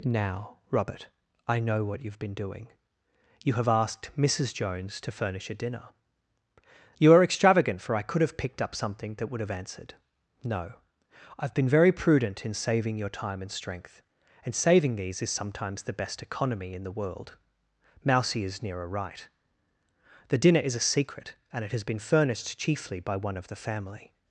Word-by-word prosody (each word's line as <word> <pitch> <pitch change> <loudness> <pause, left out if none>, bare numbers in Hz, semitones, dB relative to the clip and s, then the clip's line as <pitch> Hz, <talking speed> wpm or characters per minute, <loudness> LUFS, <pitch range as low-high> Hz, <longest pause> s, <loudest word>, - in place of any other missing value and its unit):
"Now, 105 -4 -2
Robert, - - -2 0.4
I 115 0 +2
know 110 -2 0
what 100 0 -6
you've 105 -2 -11
been 105 -2 -7
doing. 105 +3 -9 0.7
You 140 - +2
have 120 +1 -1
asked 110 -1 +1
Missus 145 -3 +2
Jones 95 0 -6
to - - -7
furnish 95 -4 -5
a 110 - -7
dinner. 120 +1 -7 1.1
You 155 +1 +11
are 175 +2 +11
extravagant, 180 - +5
for 115 - -2
I 105 - -1
could 165 - -1
have 160 - +2
picked 135 -1 -5
up - - -3
something 110 -1 -6
that 115 - -5
would 120 0 -6
have 105 -1 -5
answered." 95 -1 -10 0.5
"No; - - -5 0.6
I've - - -5
been 135 -3 +2
very 165 +6 +8
prudent 140 - +2
in 110 - -4
saving 115 0 -1
your 105 -2 -4
time 95 -2 -7
and 95 - -12
strength, 90 -3 -9 0.4
and 125 - -6
saving 170 -8 +5
these 95 -2 -6
is 115 - -2
sometimes 105 -1 -5
the - - -6
best - - -6
economy 105 -9 -4
in 90 +1 -10
the 95 - -8
world. 100 -2 -8 0.7
Mousie 125 -4 +3
is 95 0 -7
nearer 90 -4 -7
right. 100 0 -7 1.0
The - - +2
dinner 170 -2 +8
is 135 -3 -2
a 115 - +2
secret, 140 -1 -1 0.2
and 120 -3 -4
it 105 - -8
has 120 -4 -3
been 110 0 -4
furnished 115 0 +1
chiefly 150 - -3
by 95 +2 -4
one 100 -1 -5
of 90 - -11
the 105 - -9
family." 105 -1 -8
110 Hz, 180 wpm, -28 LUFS, 100-125 Hz, 1.1 s, You